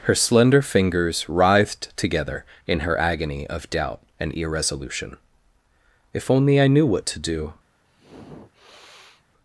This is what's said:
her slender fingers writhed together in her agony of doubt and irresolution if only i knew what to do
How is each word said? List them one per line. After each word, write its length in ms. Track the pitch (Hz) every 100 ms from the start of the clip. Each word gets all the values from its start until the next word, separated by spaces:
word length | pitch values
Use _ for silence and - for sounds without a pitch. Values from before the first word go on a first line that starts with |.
her 100 | -
slender 480 | 98 - 117 123 139
fingers 640 | 135 101 95 87 85 80 -
writhed 640 | 85 90 101 104 - -
together 480 | - 85 80 76 - - - -
in 140 | 85
her 180 | 80 80
agony 480 | 85 80 78 71 -
of 220 | 82 -
doubt 300 | 82 69 58 _ _
and 120 | 80
irresolution 800 | 80 80 78 - 69 64 - - - _ _ _ _ _ _ _ _ _
if 160 | - -
only 320 | 131 139 143
i 60 | 135
knew 180 | 143 156
what 220 | 90 -
to 120 | -
do 340 | 80 80 76 - _ _ _ _ _ - - - - _ - - - - - _ _ _